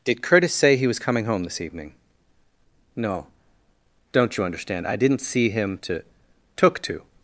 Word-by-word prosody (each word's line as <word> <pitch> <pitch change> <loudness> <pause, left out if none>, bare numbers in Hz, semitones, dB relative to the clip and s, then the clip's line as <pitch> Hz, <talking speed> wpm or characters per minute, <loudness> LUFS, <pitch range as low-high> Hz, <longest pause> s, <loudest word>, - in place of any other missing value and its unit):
"Did 120 -1 -1
Curtis 175 -1 +5
say 140 -2 +6
he 130 0 0
was 120 - -1
coming 120 -3 -1
home 110 -5 -2
this 85 0 -7
evening?" 80 -2 -11 1.0
"No. - - -5 0.8
Don't 125 -3 +2
you 105 - -1
understand, 85 0 -6
I - - -2
didn't 135 +1 +2
see 125 -3 +1
him 100 -3 -3
to - - -6 0.5
took - - +4
to." - - -6
115 Hz, 165 wpm, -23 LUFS, 90-130 Hz, 1.0 s, say